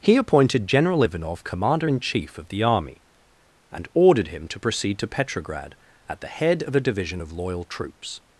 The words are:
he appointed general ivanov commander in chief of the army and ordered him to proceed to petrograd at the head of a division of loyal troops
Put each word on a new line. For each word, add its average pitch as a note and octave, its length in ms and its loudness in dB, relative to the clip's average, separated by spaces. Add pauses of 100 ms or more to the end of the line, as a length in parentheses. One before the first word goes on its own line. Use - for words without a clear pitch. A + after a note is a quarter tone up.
he G#3+ 140 6
appointed C#3 500 4
general D#3 380 4
ivanov E2+ 420 -2
commander D3 460 0
in C3 120 0
chief - 380 -4
of E2 120 -16
the G2 120 -4
army G#2 400 0 (720)
and - 240 -10
ordered E3 320 6
him D#2+ 220 -12
to - 100 -10
proceed G2+ 400 -4
to A2+ 80 -4
petrograd D#2 680 -6 (320)
at - 140 -10
the - 60 -12
head D#3+ 360 0
of C3+ 120 -4
a C#3 40 6
division F#2+ 400 -2
of D#2+ 140 -10
loyal F2 320 -6
troops - 560 -12 (200)